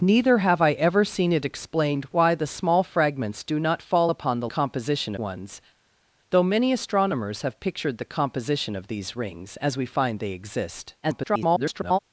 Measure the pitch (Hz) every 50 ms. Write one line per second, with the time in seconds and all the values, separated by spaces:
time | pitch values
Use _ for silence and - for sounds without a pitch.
0 | 180 185 208 240 233 262 247 220 185 190 170 160 170 151 143 - 151 170 170 202
1 | 208 - - - 180 175 170 160 - 160 - - - - - 165 151 147 143 139
2 | 127 - - 170 165 165 170 151 156 143 - - - 170 170 180 185 - - 180
3 | 156 151 143 135 120 104 104 - - - 156 151 160 160 170 - - - - 170
4 | 170 165 160 - - 139 120 120 120 117 - 160 143 131 - 131 113 143 147 143
5 | - - 104 98 110 98 92 92 95 101 - - _ _ _ _ _ _ _ _
6 | _ _ _ _ _ _ - 180 180 180 202 226 247 262 262 - - - - 196
7 | 196 196 170 123 107 101 104 - - 135 - _ - 196 - - - 151 123 107
8 | 120 _ - - 147 131 - 135 113 127 147 143 - - 104 95 95 - 110 104
9 | 92 - - 120 117 101 85 85 92 92 - - 135 147 127 135 127 117 - 143
10 | 131 123 110 101 113 101 95 92 98 101 - 127 98 85 - - - - _ _
11 | - 160 127 - 139 - 208 - - 165 175 180 233 - - - - 175 180 196
12 | _ _